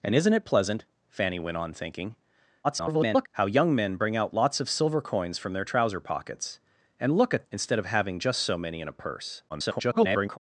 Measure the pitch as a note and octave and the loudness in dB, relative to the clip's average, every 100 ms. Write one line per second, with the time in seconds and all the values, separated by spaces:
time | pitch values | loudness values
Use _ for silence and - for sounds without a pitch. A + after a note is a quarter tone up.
0 | G#2+ B2 F#3+ A3 - G#2+ F#2+ G#2+ - _ | 2 4 4 2 4 2 4 -2 -6 _
1 | _ - F#2 F2+ E2+ E2 E2 D#2+ E2 E2 | _ -2 -2 0 -4 -4 -4 -6 -8 -6
2 | F#2+ A2+ _ _ _ _ C#3+ - D#3 D#3 | -8 -10 _ _ _ _ -4 -2 -2 2
3 | A2+ E3+ - - G2 A#2+ E3+ C3 G2+ F#2 | 4 2 0 0 4 4 4 2 0 0
4 | G#2+ A2 G2+ G#2+ C3+ - B2+ - D#3 D#3 | 0 0 0 2 2 2 -4 0 0 0
5 | - G#2 F2 F2 G2+ F#2+ G2 B2 A#2 F#2 | -2 -2 -2 -4 -6 -4 0 2 2 0
6 | - D2 - - - - _ _ _ _ | -4 -6 -6 -10 -10 -12 _ _ _ _
7 | B2+ E3+ B3 - - G#2 - A2+ G2 G#2+ | 0 2 2 0 -4 -8 -2 -2 2 0
8 | G2 F2+ B2+ - - F2 E2+ E2 D2+ - | 0 -2 -2 -2 -2 -2 -4 -6 -8 -8
9 | D#2+ A#1 - - _ D2+ A2 - A#2+ G#3+ | -10 -8 -12 -16 _ -6 -4 -2 0 2
10 | A3 G2 G2+ - | 2 2 0 -6